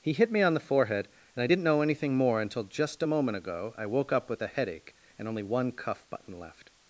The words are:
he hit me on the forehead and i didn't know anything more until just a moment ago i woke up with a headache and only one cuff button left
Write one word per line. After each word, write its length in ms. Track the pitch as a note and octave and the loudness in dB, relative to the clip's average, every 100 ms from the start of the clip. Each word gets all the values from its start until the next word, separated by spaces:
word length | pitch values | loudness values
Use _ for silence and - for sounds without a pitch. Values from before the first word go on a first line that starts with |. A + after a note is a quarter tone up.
he 120 | - | -2
hit 180 | D3+ A#3 | 2 2
me 100 | G#3+ | 4
on 140 | F#3 | 4
the 40 | D#3 | 2
forehead 480 | - C#3 A2+ G#2 - - - | 2 2 4 0 -2 -14 -14
and 80 | - | -4
i 40 | |
didn't 200 | B2 F3+ | 2 4
know 160 | E3 D3+ | 4 4
anything 340 | D3+ D3+ D3 | 2 0 0
more 260 | C3 B2+ A2 | 2 4 2
until 220 | G#2 B2 | -2 -4
just 400 | G2 - D3+ - | -6 -4 -4 -2
a 40 | |
moment 340 | D#3 D#3 C3 G2+ | 0 0 0 -4
ago 360 | F2 E2+ G#2+ - | -6 -8 -8 -8
i 80 | G#2+ | -2
woke 260 | B2 C3+ | -2 0
up 160 | C3 - | -2 -2
with 140 | A2+ | -6
a 40 | A2 | -4
headache 480 | - A2 D#2+ - _ - - | -4 -4 -6 -16 _ -20 -10
and 80 | A2 | -6
only 160 | A2 | -6
one 300 | G2+ B2 B2+ | -2 0 0
cuff 340 | B2 - G2+ _ | -4 -8 -8 _
button 280 | - - F2+ | -14 -12 -16
left 320 | E2 - - _ | -16 -20 -20 _